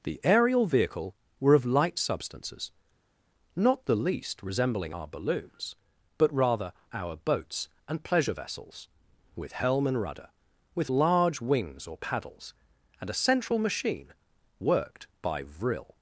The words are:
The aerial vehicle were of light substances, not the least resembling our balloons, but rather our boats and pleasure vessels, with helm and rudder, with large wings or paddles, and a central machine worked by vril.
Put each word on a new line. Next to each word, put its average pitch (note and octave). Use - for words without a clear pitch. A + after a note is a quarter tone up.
The -
aerial A#3
vehicle F#2+
were C#3
of C#3
light C#3
substances, -
not B3
the A#2
least C#3+
resembling F#2+
our E2
balloons, F2+
but D#3
rather A#2
our F2
boats -
and D#3+
pleasure C#3
vessels, -
with D#2
helm C3+
and C3
rudder, E2
with E3
large E3
wings A2+
or D#2+
paddles, -
and F#2+
a G#2
central B3
machine G3+
worked A2+
by D2+
vril. D2+